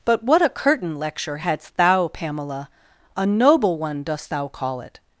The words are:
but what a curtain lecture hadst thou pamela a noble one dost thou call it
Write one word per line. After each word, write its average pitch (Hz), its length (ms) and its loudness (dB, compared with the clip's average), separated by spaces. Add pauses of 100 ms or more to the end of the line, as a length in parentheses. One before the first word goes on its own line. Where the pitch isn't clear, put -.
but 233 200 2
what 294 180 4
a 311 80 4
curtain 208 480 0
lecture 151 400 -6
hadst 156 400 -4
thou 180 300 4
pamela 143 640 -8 (460)
a 190 120 0
noble 220 500 4
one 151 240 -6
dost 147 300 -8
thou 143 160 -4
call 131 340 -6
it - 180 -18 (200)